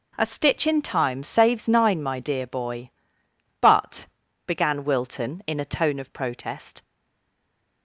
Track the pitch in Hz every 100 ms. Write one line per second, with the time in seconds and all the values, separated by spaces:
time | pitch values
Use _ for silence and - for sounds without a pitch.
0 | _ - 220 - 302 - 311 311 - 175
1 | 139 127 139 - 226 240 - 233 226 170
2 | 143 131 147 135 127 131 120 120 127 _
3 | _ _ _ _ _ _ 233 117 - -
4 | - _ _ _ - 170 160 143 143 131
5 | 123 - 120 170 - 151 143 - 160 139
6 | 135 - 131 120 120 143 - - _ _
7 | _ _ _ _ _ _ _ _